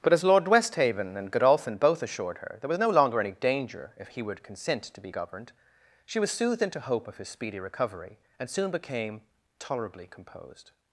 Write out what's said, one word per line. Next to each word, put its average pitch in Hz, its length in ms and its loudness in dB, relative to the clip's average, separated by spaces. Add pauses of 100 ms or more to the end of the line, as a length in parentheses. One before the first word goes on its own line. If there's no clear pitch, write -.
But 165 120 6
as 170 100 4
Lord 190 240 6
Westhaven 120 680 2
and 98 140 -8
Godolphin 123 480 4
both 160 240 4
assured 92 380 -6
her - 200 -12
there 139 100 -8
was 170 100 -2
no 226 100 2
longer 139 300 4
any 104 120 -2
danger 127 680 -4
if 101 120 -14
he - 120 -10
would 104 220 -8
consent 110 400 -6
to - 180 -16
be 95 100 -12
governed, 92 420 -10 (540)
she - 140 -4
was 202 120 0
soothed 151 300 0
into - 180 -2
hope 120 280 -2
of 104 100 -14
his - 120 -12
speedy 104 300 -8
recovery 95 600 -6 (200)
and 131 100 -8
soon 196 220 -2
became 113 500 -6 (380)
tolerably 107 480 -6
composed. - 640 -18 (220)